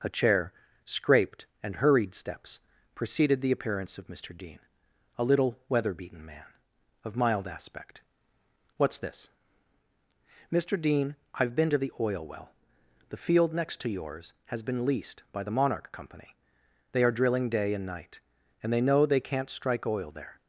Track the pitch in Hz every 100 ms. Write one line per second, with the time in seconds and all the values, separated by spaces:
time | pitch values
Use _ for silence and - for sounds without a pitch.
0 | 107 - 120 98 85 _ _ _ - -
1 | - 131 95 - - _ 107 95 139 135
2 | 95 - - 87 - - _ _ _ -
3 | 117 - 147 135 131 123 117 98 95 -
4 | 92 87 - 85 85 82 _ _ _ _
5 | _ - 120 135 131 113 _ 120 107 87
6 | 87 87 80 78 - _ _ _ _ _
7 | 113 110 120 104 92 80 - 73 76 -
8 | _ _ _ _ _ _ _ - 143 -
9 | 85 - - _ _ _ _ _ _ _
10 | _ _ _ - _ 170 - 170 156 147
11 | 139 147 _ - 123 123 160 147 135 -
12 | 110 92 78 73 - _ _ _ _ _
13 | _ - - 170 165 160 160 - 120 95
14 | 78 78 - _ - 117 113 123 127 127
15 | - - _ 101 98 120 139 92 - -
16 | 76 80 - _ _ _ _ _ _ 127
17 | 123 117 127 127 123 107 104 101 92 87
18 | - - _ _ _ _ 113 117 127 139
19 | 147 139 - 135 135 - 131 120 120 107
20 | 78 76 - -